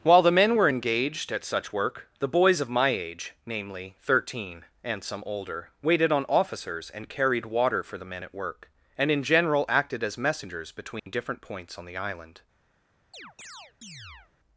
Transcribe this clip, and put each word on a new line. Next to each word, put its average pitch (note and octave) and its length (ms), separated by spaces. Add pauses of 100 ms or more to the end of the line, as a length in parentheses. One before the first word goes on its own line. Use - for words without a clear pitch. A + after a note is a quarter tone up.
While E3+ 200
the E3+ 80
men G3+ 240
were G3 160
engaged B2+ 640
at G#2+ 120
such - 300
work, G#2 340 (120)
the C#3 80
boys F3 340
of A#2+ 80
my B2+ 200
age, F2 440 (140)
namely, G2 520
thirteen, G#2+ 640 (200)
and G#2+ 200
some G2+ 220
older, F#2 460 (100)
waited D#3+ 300
on C#3 180
officers G2+ 600
and A2 180
carried B2+ 380
water A2+ 340
for - 160
the F#2 80
men F#2 180
at - 120
work, F#2 360 (280)
and C#3+ 120
in C#3+ 120
general D3+ 480
acted B2 340
as G#2 140
messengers F#2+ 520
between - 400
different A#2+ 300
points F#2 380
on F2 80
the F2+ 100
island. F2 460 (2250)